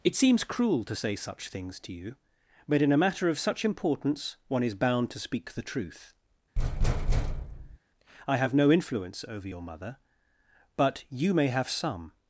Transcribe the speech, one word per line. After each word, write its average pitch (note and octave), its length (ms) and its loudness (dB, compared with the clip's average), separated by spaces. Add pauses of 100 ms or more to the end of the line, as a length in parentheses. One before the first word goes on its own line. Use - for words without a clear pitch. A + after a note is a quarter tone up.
"It F#3 120 4
seems B3+ 280 6
cruel G3 420 0
to A2 100 -4
say G#2 220 -2
such - 340 -10
things F#2 320 -10
to - 120 -14
you, F#2 220 -10 (540)
but C#3+ 120 4
in C#3+ 120 6
a C#3+ 40 6
matter F3+ 300 2
of D#3 120 0
such - 260 -2
importance - 720 -2 (100)
one B2 160 0
is A2+ 120 0
bound B2 360 0
to - 80 -10
speak - 340 -8
the A#2 100 -8
truth. - 500 -10 (2250)
I C3+ 80 2
have B2+ 180 0
no C#3+ 160 8
influence B2 560 0
over G2+ 220 -10
your F2+ 160 -10
mother; F2+ 340 -10 (800)
but C3+ 320 2
you D3 240 0
may D3+ 140 4
have B2+ 220 0
some. F2+ 440 -6 (160)